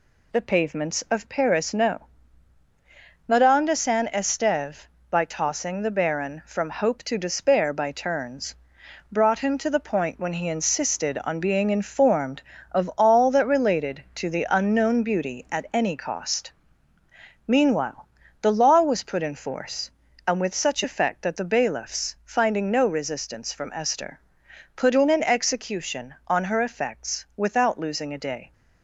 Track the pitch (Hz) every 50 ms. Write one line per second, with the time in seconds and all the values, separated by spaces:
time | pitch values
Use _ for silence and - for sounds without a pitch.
0 | _ _ _ _ _ _ - 233 233 - 196 180 165 151 - 151 151 165 - -
1 | - _ 226 214 - _ - - 269 247 180 160 - - - 208 226 220 - -
2 | - _ - - - _ _ - _ _ _ _ _ _ _ _ _ _ - -
3 | - - _ _ _ - 226 240 254 254 269 285 302 311 320 - - 262 226 226
4 | 233 - - 202 190 - - - 233 220 185 147 143 143 147 - - _ _ _
5 | _ _ - 170 165 _ - - 160 147 151 - - 180 185 196 208 220 208 196
6 | 175 160 151 147 143 139 147 160 - - - 185 160 156 151 - 208 226 247 -
7 | - - 240 202 180 175 - - _ - 277 226 160 147 143 151 147 143 139 -
8 | - 180 170 151 127 123 127 139 - - - _ _ _ _ _ - - - -
9 | _ _ 202 214 220 220 226 - - 277 277 269 - 311 277 294 - - - 196
10 | 175 160 - - 180 175 175 175 175 170 160 160 160 - - - 294 - - -
11 | 160 147 135 135 - - 160 165 165 196 196 196 202 208 202 208 202 - - -
12 | 269 254 185 151 139 131 139 - _ - - - - - - 190 185 180 - -
13 | 220 220 226 233 247 262 254 277 262 240 285 277 254 214 180 160 147 139 139 143
14 | - - _ - - 170 160 170 - - - 190 196 202 214 226 220 226 233 240
15 | 220 226 220 170 143 135 123 123 - _ 170 160 - - - 233 226 202 156 127
16 | - - 107 82 - - - - - - _ _ _ _ _ _ _ _ _ _
17 | _ _ _ - - - _ _ _ - 233 277 294 285 226 160 131 117 - -
18 | - _ _ _ _ - _ _ - 214 214 214 233 262 311 339 330 302 254 -
19 | - - - 180 160 151 147 - - 143 131 - - - - - - - _ _
20 | _ _ _ - _ - 180 185 185 185 - - - 294 277 - - 262 - -
21 | 170 123 - _ - 180 165 - 190 170 214 240 247 214 151 120 110 - - -
22 | - - - _ _ - - - 226 220 214 202 202 196 220 254 262 214 156 156
23 | 147 147 156 139 - - 117 110 117 - - - 143 - - 160 156 - - -
24 | - - - _ _ _ _ _ _ _ - - - _ _ - - 254 240 269
25 | 277 294 311 320 - - 240 240 - - 262 233 - - 214 175 160 - - 131
26 | 120 131 139 _ _ - 180 180 185 185 220 220 240 240 - - 143 120 110 _
27 | - - - - - _ _ - 202 202 - 247 247 247 - - 160 156 151 -
28 | 156 143 143 139 143 139 127 120 - - _ _ _ _ _ _